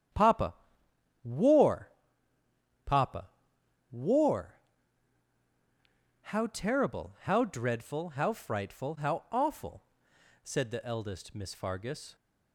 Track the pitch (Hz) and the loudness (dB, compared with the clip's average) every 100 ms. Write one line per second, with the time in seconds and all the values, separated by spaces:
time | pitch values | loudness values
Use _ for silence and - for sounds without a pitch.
0 | _ - 220 208 87 - _ _ _ _ | _ 4 4 4 -2 -4 _ _ _ _
1 | _ _ 117 127 247 302 170 92 - _ | _ _ -8 4 8 8 8 4 -8 _
2 | _ _ _ _ _ _ _ _ - 139 | _ _ _ _ _ _ _ _ 0 2
3 | 127 87 95 _ _ _ _ _ _ 117 | 2 -4 -14 _ _ _ _ _ _ -6
4 | 139 277 294 110 - _ _ _ _ _ | 2 4 4 2 -4 _ _ _ _ _
5 | _ _ _ _ _ _ _ _ _ _ | _ _ _ _ _ _ _ _ _ _
6 | _ _ - 208 226 - 196 269 190 95 | _ _ -6 -4 -4 -4 0 0 0 -2
7 | 82 - - 208 240 127 123 117 - 147 | -10 -10 0 0 0 -2 -2 -2 -4 -8
8 | 175 135 170 226 - 107 98 - 135 156 | -8 -4 -4 -4 -4 -4 -4 -8 -8 -4
9 | 147 160 - 233 294 - 95 - _ _ | -4 -4 -4 -2 -2 -4 -14 -14 _ _
10 | _ _ _ _ - 151 120 113 123 113 | _ _ _ _ -6 -4 -4 -6 -6 -6
11 | 104 92 - 107 95 - 95 92 113 151 | -6 -10 -12 -12 -10 -8 -6 -6 -8 -10
12 | - - _ _ _ | -14 -20 _ _ _